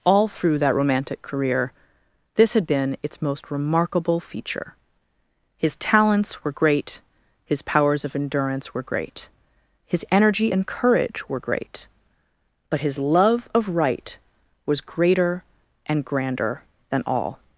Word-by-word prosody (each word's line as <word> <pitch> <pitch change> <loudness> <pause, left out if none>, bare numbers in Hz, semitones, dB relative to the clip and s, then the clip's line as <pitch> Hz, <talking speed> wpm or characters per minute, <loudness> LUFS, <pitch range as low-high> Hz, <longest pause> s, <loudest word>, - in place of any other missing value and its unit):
All 200 +4 +6
through 170 -7 0
that 145 -2 +3
romantic 135 -1 0
career 130 -3 -1 0.6
this 225 +1 +6
had 220 -6 +3
been 135 -3 0
its 150 - -8
most 145 -1 -4
remarkable 170 +4 +1
feature. 170 - -8 0.8
His 160 -2 0
talents 215 -3 +3
were 150 - -2
great, 150 -1 +1 0.4
his 145 -1 -1
powers 145 -1 +2
of 145 - -7
endurance 135 -1 -2
were 125 - -4
great, - - -4 0.6
his 175 - -2
energy 215 +2 +5
and 190 0 0
courage 245 -1 +1
were - - -5
great; - - -5 0.8
but 155 -3 -1
his 145 -2 -2
love 190 +12 +4
of 225 -4 +2
right 155 -7 -1 0.5
was 145 -1 +1
greater 180 +1 +1 0.4
and 150 -2 -1
grander 130 -2 -2 0.3
than - - 0
all. - - -3
150 Hz, 135 wpm, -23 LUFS, 140-185 Hz, 0.8 s, All